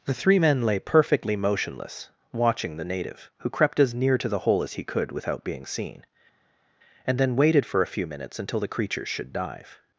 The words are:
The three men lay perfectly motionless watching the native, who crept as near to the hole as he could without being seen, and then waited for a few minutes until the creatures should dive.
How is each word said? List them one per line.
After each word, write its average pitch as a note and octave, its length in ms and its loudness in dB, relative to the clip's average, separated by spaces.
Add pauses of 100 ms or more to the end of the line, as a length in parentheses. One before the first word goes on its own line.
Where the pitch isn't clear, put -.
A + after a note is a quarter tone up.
The C3 100 -2
three F#3+ 240 4
men D3+ 240 4
lay G#2+ 180 2
perfectly C#3 560 2
motionless G2 720 -4 (220)
watching A2+ 460 0
the D#2+ 80 -6
native, F2+ 540 -6
who - 100 -4
crept - 300 2
as B2+ 160 4
near C3 200 2
to A#2+ 140 -2
the G#2 160 -2
hole G2+ 160 4
as C#2+ 120 -4
he E2 100 -8
could - 280 -2
without D2 320 -6
being C#2 220 -6
seen, C#2+ 400 -10 (1000)
and B2+ 140 0
then C3 160 2
waited D3+ 300 4
for F#2+ 160 0
a - 120 -2
few F#2 120 -2
minutes C#2+ 340 -10
until G#2 200 -4
the G2+ 80 -2
creatures - 420 -4
should - 240 -8
dive. C#2 460 -8 (180)